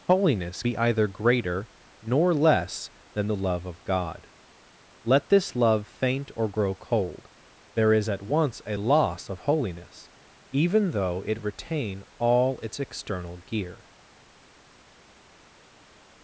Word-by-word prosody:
Holiness 130 - +2
be 120 -1 -1
either 115 -2 +3
greater 105 -1 +1 0.3
nor 145 +10 +3
less 155 0 +3 0.2
than 105 0 -1
the 105 - 0
love 90 -2 -2
of 90 0 -11
God. 90 -4 -3 0.7
Let 135 +4 +3
this 200 -9 +4
love 110 -3 +3
faint 130 +2 -2
or 110 -1 0
grow 100 -2 -1
cold, 100 -1 -3 0.4
there 110 -1 +5
is 110 0 +2
at 100 -1 -3
once 145 +2 0
a 105 - -3
loss 125 +10 +2
of 95 -1 -7
holiness, 115 - -3 0.4
even 175 +8 +3
though 95 - -2
it 110 0 -2
retain 105 -2 -5
all 125 +2 +3
its 110 +4 -7
external 90 -10 -6
gear. 95 -1 -7
110 Hz, 125 wpm, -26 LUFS, 95-135 Hz, 0.7 s, there